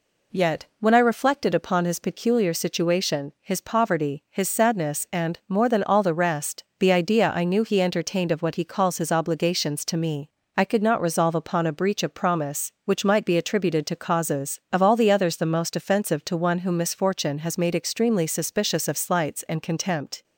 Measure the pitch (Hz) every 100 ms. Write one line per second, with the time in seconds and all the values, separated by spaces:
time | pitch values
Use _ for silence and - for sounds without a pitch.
0 | _ _ _ 185 170 151 - _ 214 233
1 | 240 220 262 277 208 175 - 180 175 170
2 | 196 - 233 240 180 165 175 - 170 175
3 | - 151 143 _ - 185 - 226 226 170
4 | 147 143 _ - 190 - 226 214 151 147
5 | - 180 165 170 _ 190 240 220 - 202
6 | 190 160 175 147 - - _ _ 185 180
7 | 165 220 180 175 175 196 226 196 180 180
8 | 156 190 175 160 165 175 170 - 185 -
9 | 165 165 165 160 175 180 151 147 - 170
10 | 165 147 147 _ _ - 190 226 214 233
11 | 170 175 165 160 - 180 160 147 185 -
12 | 160 - 185 175 143 147 - _ - 190
13 | 202 214 - 170 - 214 180 156 151 165
14 | - 170 160 147 139 - _ 185 190 233
15 | 220 202 180 - 165 165 165 175 - 202
16 | 202 151 - 170 175 175 185 170 170 -
17 | 190 190 202 175 165 - 175 170 - -
18 | 233 214 160 - 160 - 208 170 - 147
19 | - 175 147 - - 160 - 165 - 170
20 | - - _